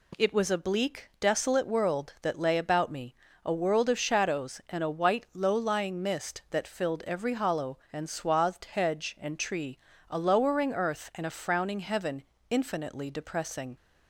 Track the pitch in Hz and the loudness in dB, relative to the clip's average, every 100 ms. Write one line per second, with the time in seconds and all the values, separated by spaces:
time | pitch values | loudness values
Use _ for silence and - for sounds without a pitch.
0 | _ - 214 208 190 180 185 208 269 - | _ 0 2 2 2 0 2 0 0 -4
1 | - _ 202 220 - 262 - 226 202 143 | -20 _ 2 2 2 2 2 2 2 0
2 | 143 - 160 - 165 165 165 180 170 147 | -4 -6 -4 0 2 2 2 2 2 -4
3 | 120 _ _ _ - 165 180 214 240 240 | -10 _ _ _ -4 0 2 4 2 0
4 | - 214 190 143 131 - - 170 160 156 | 2 4 4 0 -2 -12 -8 -4 -2 2
5 | 175 226 - 180 190 214 220 208 196 180 | 2 2 -6 0 2 2 2 0 -2 -2
6 | 190 165 - - _ 156 - - 175 160 | -2 -2 -4 -14 _ -4 -4 -4 -2 -2
7 | - 175 233 233 202 160 135 135 _ 151 | -4 -4 -2 0 0 0 -2 -8 _ -8
8 | 160 - 165 156 175 - - - 170 156 | -8 -4 2 4 4 0 -6 0 0 0
9 | - - 147 151 - 180 139 131 _ - | -8 -8 -8 -6 -4 -4 -4 -10 _ -20
10 | _ 165 175 202 269 285 285 - 175 147 | _ -2 4 4 4 2 0 0 -2 -4
11 | - - 165 - - 175 190 202 180 214 | -10 -8 -8 -6 0 0 0 -4 -2 -2
12 | 170 139 _ _ _ 247 262 165 151 135 | -2 -6 _ _ _ -2 0 -6 -6 -6
13 | 143 139 - 170 156 - 131 120 _ _ | -6 -8 -4 -4 -4 -6 -8 -12 _ _